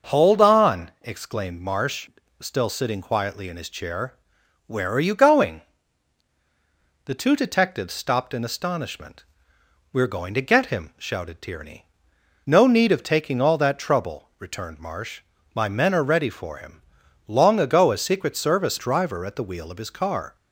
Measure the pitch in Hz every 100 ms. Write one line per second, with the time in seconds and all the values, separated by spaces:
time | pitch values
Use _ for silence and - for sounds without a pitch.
0 | - 139 170 208 208 220 208 90 85 _
1 | - - - 113 92 87 92 98 139 -
2 | - _ _ _ - 139 113 - 120 101
3 | 87 110 101 98 92 85 82 - 87 87
4 | 131 _ _ _ _ _ _ 110 92 120
5 | 175 208 277 302 104 80 _ _ _ _
6 | _ _ _ _ _ _ _ _ _ _
7 | - 127 254 285 240 - 185 120 90 -
8 | - 127 - 120 117 - 180 175 139 -
9 | - - _ _ _ _ _ _ _ 131
10 | 127 92 90 110 127 247 247 107 78 _
11 | - 98 85 82 - 85 - - _ _
12 | _ _ _ _ - 165 254 233 226 156
13 | - 160 - 127 143 160 143 139 - 139
14 | 87 76 _ _ 92 - 87 76 82 85
15 | 113 - _ _ _ 117 104 104 175 180
16 | 135 160 131 - 82 73 - - _ _
17 | _ _ - 113 175 220 135 160 175 101
18 | - 190 151 - 147 190 165 - 120 143
19 | 185 90 92 - 101 87 80 87 113 -
20 | 190 135 73 _ _